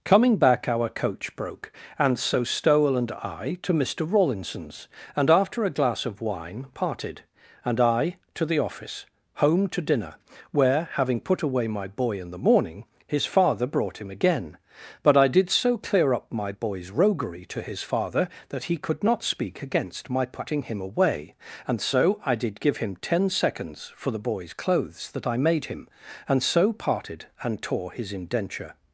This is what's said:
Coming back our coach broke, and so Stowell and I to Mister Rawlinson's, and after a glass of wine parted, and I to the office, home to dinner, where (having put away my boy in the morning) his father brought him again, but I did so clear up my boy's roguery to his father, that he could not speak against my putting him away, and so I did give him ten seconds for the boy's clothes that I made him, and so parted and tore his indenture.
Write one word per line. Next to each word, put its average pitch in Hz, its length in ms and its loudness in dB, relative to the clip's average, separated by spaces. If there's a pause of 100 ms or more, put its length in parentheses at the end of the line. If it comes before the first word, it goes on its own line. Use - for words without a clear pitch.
Coming 226 340 6
back 127 300 4
our 117 220 0
coach - 460 -4
broke, 92 360 -8 (260)
and 131 200 4
so - 260 0
Stowell 147 540 2
and 120 140 0
I 104 500 -6
to - 100 -2
Mister 160 320 0
Rawlinson's, 117 840 -2 (280)
and 143 140 2
after 190 340 4
a 196 60 0
glass 131 380 0
of 101 140 -6
wine 101 520 -6
parted, 127 480 -6 (420)
and 120 160 0
I 123 380 2 (160)
to - 120 -2
the 156 140 0
office, - 460 -6 (300)
home 170 340 2
to - 120 -4
dinner, 120 340 -2 (340)
where 143 440 2
(having 123 280 0
put - 220 0
away 127 240 0
my 104 200 -4
boy 104 320 -2
in 90 120 -8
the 90 100 -8
morning) 117 440 2 (200)
his 147 220 -2
father 131 400 2
brought 123 340 -2
him 98 80 -8
again, 101 480 0 (460)
but 143 120 8
I 139 120 8
did 180 240 4
so 247 260 2
clear 147 380 2
up - 160 -8
my 104 200 -2
boy's 98 420 -4
roguery 117 560 0
to 113 140 -6
his 104 220 -8
father, 123 460 0 (200)
that 135 160 -6
he 170 120 -2
could - 260 -4
not 233 180 2
speak - 400 -6
against 131 480 -4
my 127 160 0
putting 143 380 -6
him 107 160 -6
away, 98 560 -2 (320)
and 120 140 -2
so 165 440 2
I 127 100 2
did 110 260 -6
give 147 160 2
him 98 180 -4
ten 185 340 0
seconds 95 680 -4
for 127 140 -4
the 107 140 -6
boy's 95 280 -4
clothes 131 580 -2
that - 160 -6
I 117 80 0
made 156 300 2
him, 76 240 -10 (360)
and 135 160 2
so 196 300 2
parted 104 540 -4 (180)
and 113 180 -4
tore 90 300 -4
his 101 220 -8
indenture. 92 640 -6 (180)